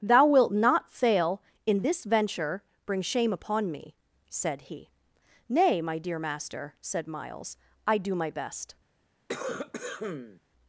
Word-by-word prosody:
"Thou 240 +6 +9
wilt 270 -7 +7
not 220 +4 +4
fail 195 -6 +2 0.2
in 200 -3 +2
this 330 - +1
venture 205 -5 +1 0.2
bring 195 -2 -1
shame 230 +4 +1
upon 210 0 -2
me?" 145 - -11 0.3
said - - -2
he. - - -14 0.6
"Nay, 310 - +5
my 160 0 -3
dear 170 0 -5
master," 150 -1 -5
said 160 - -3
Myles; 155 -1 -8 0.3
"I 215 -1 +4
do 195 -1 -3
my 165 -3 -2
best." - - -7
200 Hz, 130 wpm, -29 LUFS, 165-230 Hz, 0.6 s, Thou